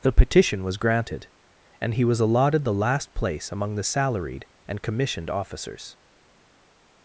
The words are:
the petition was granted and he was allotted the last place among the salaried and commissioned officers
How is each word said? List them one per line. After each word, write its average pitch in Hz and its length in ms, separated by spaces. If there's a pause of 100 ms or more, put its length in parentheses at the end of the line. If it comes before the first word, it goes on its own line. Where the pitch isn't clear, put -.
the 131 100
petition 131 520
was 95 140
granted 113 500 (520)
and 113 160
he 127 100
was 117 140
allotted 131 440
the 120 100
last 113 420
place 85 360
among 101 220
the 104 100
salaried 101 640 (220)
and 104 160
commissioned 107 480
officers - 680 (1080)